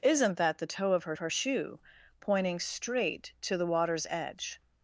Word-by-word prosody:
Isn't 260 - +5
that 160 -3 +3
the 165 - -5
toe 195 +4 0
of 180 -2 +3
her 155 -2 -4
her 165 - -4
shoe 265 +9 0 0.4
pointing 190 -4 +1
straight 250 - -1
to 190 - 0
the 175 0 0
water's 165 -1 +1
edge? - - -5
180 Hz, 175 wpm, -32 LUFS, 165-210 Hz, 0.4 s, Isn't